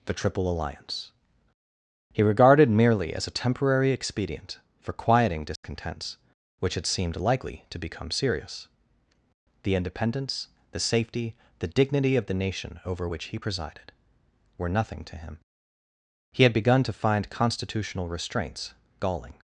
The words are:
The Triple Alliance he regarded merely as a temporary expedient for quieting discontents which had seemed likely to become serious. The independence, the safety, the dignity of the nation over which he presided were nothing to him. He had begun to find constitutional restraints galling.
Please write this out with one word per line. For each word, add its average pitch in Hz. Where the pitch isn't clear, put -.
The -
Triple 92
Alliance 76
he 107
regarded 127
merely 107
as -
a -
temporary 131
expedient -
for -
quieting 107
discontents -
which 92
had 85
seemed 87
likely 92
to -
become 80
serious. -
The 98
independence, 117
the 98
safety, 117
the 87
dignity 135
of 113
the -
nation 92
over 90
which 85
he 110
presided 92
were 87
nothing 87
to -
him. 80
He 131
had 120
begun 120
to 113
find 107
constitutional 101
restraints 85
galling. 90